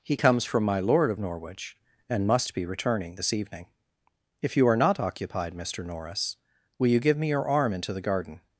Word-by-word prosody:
He 145 - -1
comes 125 -4 +4
from 120 -3 +1
my 100 -2 +1
lord 150 - +4
of - - -5
Norwich, 90 -2 -8 0.3
and 100 - -1
must 125 +4 +2
be 90 - -4
returning 95 -1 -3
this 90 +3 0
evening. 100 -6 -6 0.7
If - - -2
you 130 -3 +6
are 115 - +5
not 195 - +4
occupied, 90 -5 -5
Mister 85 +1 -6
Norris, 85 -1 -5 0.4
will 125 - +3
you 120 0 +5
give 150 +4 +4
me 155 +1 -2
your 140 -2 0
arm 140 -5 +3
into 95 +2 -5
the 95 - -7
garden?" 90 -4 -4
100 Hz, 200 wpm, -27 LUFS, 90-125 Hz, 0.7 s, you